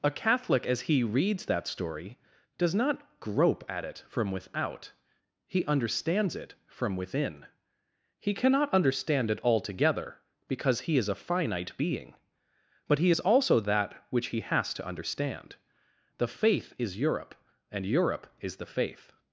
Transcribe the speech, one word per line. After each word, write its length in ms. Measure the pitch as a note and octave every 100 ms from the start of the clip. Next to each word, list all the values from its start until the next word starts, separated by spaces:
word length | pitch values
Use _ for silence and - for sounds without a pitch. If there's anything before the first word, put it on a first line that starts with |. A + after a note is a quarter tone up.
A 80 | D3
Catholic 540 | - A3 B3 - C3
as 160 | - B2
he 220 | - C#3+
reads 420 | A#2 A#2 G3 G3
that 220 | - F2 -
story 500 | - E2+ D#2 F#2 B2 _ _ _ -
does 160 | E3+
not 460 | F#3 C4+ C#4 - _
grope 440 | A2 G#2 E3+ - -
at 160 | F2+
it 180 | E2 - -
from 240 | - G#2
without, 640 | F#2+ - D3+ A#2 - - _ _ _ _ _
he 200 | _ F#3
understands 680 | - D3 A#2 - - F#3+ G3+
it 200 | E2 C#2+ - _
from 300 | - A2+ F#2
within. 480 | F2+ C#3 B2+ D2 - _ _ _ _ _ _ _
He 140 | -
cannot 400 | G3+ C4 C4+ D4
understand 560 | G3 D3 - - C#3 A2+
it 140 | A2
altogether 760 | B2 A2+ G#2 F#2 D3+ G#2 D2 - _ _ _
because 340 | C3+ C#3 A#2+
he 160 | - D3
is 100 | G#2
a 80 |
finite 600 | F#2+ - F3 C#3 F2+ F#2 -
being; 380 | E3+ A2 B1 - _ _ _ _ _ _ _
but 120 | C#3+
he 120 | F3+
is 100 | E3
also 400 | F3+ B3 - B2+
that 460 | G#2 G#2 G2+ - _
which 180 | B2 A#2+
he 120 | A2+
has 320 | - D3 -
to 120 | - F2+
understand. 680 | F2+ - - C#3+ F2+ - - _ _ _ _ _ -
The 100 | -
Faith 460 | - A3 D3 - -
is 200 | A2+ F#2+
Europe 360 | D3+ F#2+ - - _ _ _
and 160 | G#2
Europe 440 | F#2+ C#3 D#3 D#2+ - _
is 180 | G2 -
the 100 | F2
Faith. 460 | - G#2 - - _ _